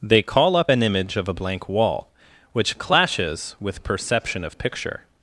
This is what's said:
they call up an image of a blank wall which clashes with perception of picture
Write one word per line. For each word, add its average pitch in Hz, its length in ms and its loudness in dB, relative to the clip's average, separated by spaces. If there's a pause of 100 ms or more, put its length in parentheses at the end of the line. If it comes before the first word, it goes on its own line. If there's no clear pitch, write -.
they 110 200 4
call 175 320 4
up 170 160 4
an 127 140 4
image 98 340 0
of 95 120 -2
a 95 60 -4
blank 92 380 -6
wall 98 400 0 (420)
which - 260 -2
clashes 104 840 0
with 101 240 -6
perception 98 600 -4
of 78 140 -10
picture - 460 -6 (180)